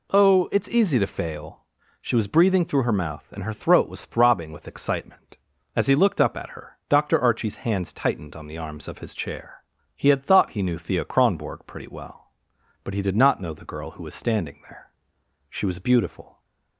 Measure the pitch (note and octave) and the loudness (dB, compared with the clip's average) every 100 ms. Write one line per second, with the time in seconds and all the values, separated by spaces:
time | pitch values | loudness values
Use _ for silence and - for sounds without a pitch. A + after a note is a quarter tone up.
0 | _ G3+ G3 F#3+ F3 G3 - A#3+ G3+ C3 | _ 4 6 4 2 -2 0 0 2 2
1 | G2 - E2 D#2 D#2 - _ _ _ _ | 0 -2 -4 -6 -10 -16 _ _ _ _
2 | - A#2+ G2+ D#3 F#3 F3+ - C#3+ B2 G2+ | -2 0 2 4 4 4 2 0 2 0
3 | E2 D2 _ - G2 G#2+ - F3 - - | -2 -6 _ -8 -8 -4 2 4 2 -8
4 | - A2+ A#2+ G2+ D#2 D#2 - - - F2+ | -6 2 4 4 -2 -10 -12 -8 -4 -4
5 | - - _ - _ _ _ - A2 C#3 | -6 -20 _ -20 _ _ _ -2 2 4
6 | F#3+ - C3 - - - - _ _ D3 | 2 2 0 0 -12 -14 -18 _ _ 0
7 | - D#3 B2+ A#2 A2 - A#2+ G2+ F2 - | 2 2 2 0 -4 -4 -2 -2 -4 -4
8 | C3 - D2+ D#2+ D2+ D#2+ D#2 D2+ - - | -4 -4 -10 -12 -10 -8 -8 -8 -12 -10
9 | D#2+ - - D2+ - - _ _ _ _ | -12 -10 -10 -10 -12 -20 _ _ _ _
10 | C#3+ C#3 - F#3+ - G#2+ F#2+ E2 - F2+ | 0 0 4 2 2 -2 -4 -4 -4 -4
11 | D2+ - B2 D#2+ D2 D2 - - - D2+ | 0 2 2 0 -8 -12 -14 -14 -12 -12
12 | D2 - _ _ _ _ _ _ - F#2+ | -14 -16 _ _ _ _ _ _ -6 -2
13 | G2 G2+ C3+ - F2 D#2 E2 D#2 D2+ - | 0 2 2 2 -6 -8 -10 -10 -10 -10
14 | D#2+ - A#2+ A2 D#2+ - - - - _ | -10 -4 -2 -2 -2 -10 -20 -20 -20 _
15 | _ _ _ _ _ - G2 F2+ B2 B2 | _ _ _ _ _ -6 -4 -4 2 2
16 | F2+ - - _ _ _ _ | 2 -8 -20 _ _ _ _